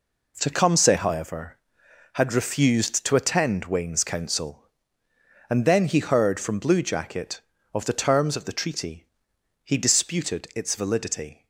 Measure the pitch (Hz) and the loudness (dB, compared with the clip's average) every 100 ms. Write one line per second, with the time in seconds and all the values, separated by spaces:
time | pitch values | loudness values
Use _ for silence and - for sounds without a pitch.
0 | _ _ _ - 240 - 180 170 - 90 | _ _ _ -4 -4 2 4 6 4 4
1 | 98 80 82 80 85 _ _ _ _ _ | 0 -2 -6 -10 -12 _ _ _ _ _
2 | _ - 127 120 - - 139 117 110 - | _ -2 0 0 -2 2 4 4 0 -4
3 | - 139 - 185 147 95 87 90 85 80 | 2 2 2 0 2 -2 -2 -2 -2 -4
4 | - 87 82 - 78 73 _ _ _ _ | -4 -4 -4 -6 -6 -12 _ _ _ _
5 | _ _ _ _ _ 120 117 190 175 156 | _ _ _ _ _ 2 4 4 4 0
6 | - 127 107 95 - 104 135 180 - 85 | 2 4 4 0 -4 -4 2 0 0 -6
7 | 80 90 - - _ _ _ 107 - - | -6 -10 -10 -14 _ _ _ -6 -4 -2
8 | - 139 147 135 - - 170 - 85 80 | 2 2 2 -4 -6 -8 -6 -6 -8 -12
9 | _ _ _ _ _ _ - 135 127 - | _ _ _ _ _ _ -4 0 2 0
10 | - 175 - 87 - - - - 101 110 | 0 -4 -4 -8 -8 -10 -6 -4 -2 -2
11 | - - 76 - | -2 -8 -8 -14